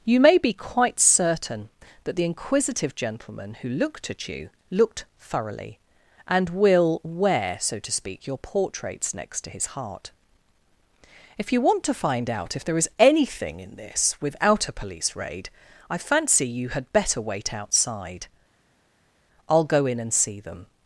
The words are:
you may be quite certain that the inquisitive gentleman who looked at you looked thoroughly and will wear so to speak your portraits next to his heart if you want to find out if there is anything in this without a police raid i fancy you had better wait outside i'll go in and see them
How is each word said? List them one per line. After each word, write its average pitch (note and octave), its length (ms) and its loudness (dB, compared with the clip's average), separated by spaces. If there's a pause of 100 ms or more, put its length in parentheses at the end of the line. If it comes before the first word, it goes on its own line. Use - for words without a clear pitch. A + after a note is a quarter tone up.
you A#3+ 160 4
may D#4+ 200 10
be A#3+ 140 2
quite - 460 0
certain D#3+ 680 2 (340)
that - 120 -4
the E3+ 100 2
inquisitive E3+ 720 -2
gentleman G#2+ 640 -8
who B2 80 -6
looked G#3+ 400 -4
at - 180 -10
you G2+ 220 -10 (220)
looked G#3+ 340 0 (160)
thoroughly G#2+ 580 -8 (480)
and F#3 220 0
will F3 540 4
wear E3 560 0
so - 180 -4
to G2+ 140 -10
speak - 360 -8
your C3+ 120 -6
portraits - 760 -4
next - 280 -10
to - 80 -14
his - 180 -6
heart - 440 -10 (1300)
if - 140 -4
you B3 80 4
want F4+ 240 2
to C#4 100 0
find B2 360 -2
out G#2 260 -6
if C3+ 80 -8
there E3 140 -2
is D#3 200 0
anything A#3+ 640 4
in F#2 160 -16
this - 440 -4
without G3 480 2
a - 60 -10
police F2 420 -6
raid F#2 340 -8 (400)
i F3 80 -4
fancy D4 480 2
you B2 240 -6
had C3 220 -6
better G3+ 280 2
wait G#2 320 -6
outside G2+ 760 -4 (1200)
i'll D#3+ 160 6
go C#3+ 220 2
in B2 140 -2
and A2+ 140 -4
see G#2 260 -2
them F2 280 -14 (180)